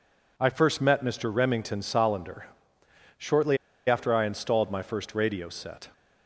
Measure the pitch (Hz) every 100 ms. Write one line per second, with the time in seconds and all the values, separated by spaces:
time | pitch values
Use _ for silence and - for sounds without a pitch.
0 | _ _ _ _ 131 - 160 - 135 139
1 | 127 - 117 107 127 117 104 104 95 120
2 | 113 101 85 90 - - _ _ _ _
3 | - _ - 151 151 139 _ _ - 120
4 | 123 113 107 104 - 113 101 98 92 107
5 | - 107 110 98 85 - 87 - - _
6 | _ _